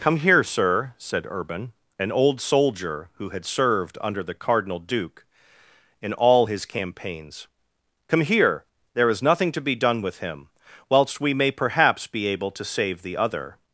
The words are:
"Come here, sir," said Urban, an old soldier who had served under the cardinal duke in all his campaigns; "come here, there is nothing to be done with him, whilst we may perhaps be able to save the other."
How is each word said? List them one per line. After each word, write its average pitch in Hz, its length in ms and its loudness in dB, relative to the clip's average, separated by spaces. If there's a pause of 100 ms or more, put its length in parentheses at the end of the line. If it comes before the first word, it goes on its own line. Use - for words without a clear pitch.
"Come 160 160 2
here, 165 260 4
sir," 107 540 -2
said - 320 -6
Urban, 92 440 -8 (260)
an 98 120 -2
old 131 300 2
soldier 92 760 -2
who 98 100 -8
had 87 160 -10
served 110 560 -2
under 101 220 -6
the 87 100 -10
cardinal 98 460 -2
duke 87 480 -6 (760)
in 107 100 -6
all 120 360 4
his 104 180 -6
campaigns; 85 840 -10 (600)
"come 160 140 4
here, 143 420 2 (300)
there 120 160 4
is 107 120 -2
nothing 165 300 2
to 156 80 -6
be 139 160 -4
done 117 240 2
with 95 200 -4
him, 76 280 -8 (400)
whilst 135 320 4
we 143 140 0
may 139 180 2
perhaps 135 540 2
be 107 220 -4
able 98 220 0
to 98 140 -10
save 95 380 -2
the 90 160 -6
other." 90 400 -4 (160)